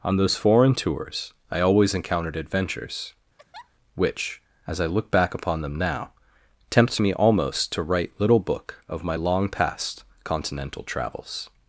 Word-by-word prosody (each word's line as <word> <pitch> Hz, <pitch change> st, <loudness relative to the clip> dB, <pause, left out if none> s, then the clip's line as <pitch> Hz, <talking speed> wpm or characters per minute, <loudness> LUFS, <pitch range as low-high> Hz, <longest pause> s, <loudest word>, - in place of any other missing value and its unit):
On 95 Hz, +2 st, +1 dB
those 95 Hz, -1 st, +3 dB
foreign 120 Hz, +5 st, +6 dB
tours -, -, -4 dB, 0.2 s
I 80 Hz, -, -2 dB
always 100 Hz, +2 st, +5 dB
encountered 85 Hz, -3 st, -2 dB
adventures, 85 Hz, +4 st, -4 dB, 0.8 s
which, -, -, -2 dB, 0.2 s
as -, -, -5 dB
I -, -, +2 dB
look 105 Hz, +7 st, -2 dB
back 90 Hz, -1 st, +3 dB
upon 80 Hz, -3 st, -3 dB
them 70 Hz, -1 st, -6 dB
now, 90 Hz, +4 st, -3 dB, 0.6 s
tempt 120 Hz, -2 st, +5 dB
me 100 Hz, -3 st, +3 dB
almost 105 Hz, +1 st, +3 dB
to -, -, -1 dB
write 90 Hz, -2 st, -1 dB
little 115 Hz, +3 st, +6 dB
book 95 Hz, -, -6 dB
of 80 Hz, +2 st, -7 dB
my 80 Hz, -2 st, -1 dB
long 90 Hz, +4 st, 0 dB
past -, -, -2 dB, 0.2 s
Continental 70 Hz, -1 st, -5 dB
travels. -, -, -6 dB
90 Hz, 150 wpm, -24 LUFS, 85-105 Hz, 0.8 s, foreign